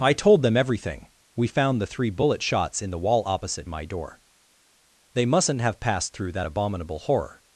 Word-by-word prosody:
I 135 +2 +7
told 205 +4 +7
them 120 -2 +3
everything. 125 -5 -1 0.3
We 120 0 +1
found 135 -1 +1
the 100 - -2
three 125 -3 -3
bullet 95 - +1
shots - - 0
in 100 - -7
the 85 - -6
wall 110 +7 +2
opposite 95 -3 -4
my - - -8
door. - - -10 0.9
They 120 -1 +2
mustn't 150 -1 +3
have 115 -3 -1
passed 110 -8 -1
through 95 -4 -6
that 90 -1 -4
abominable 85 -3 -4
horror. - - -2
115 Hz, 190 wpm, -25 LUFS, 95-130 Hz, 0.9 s, I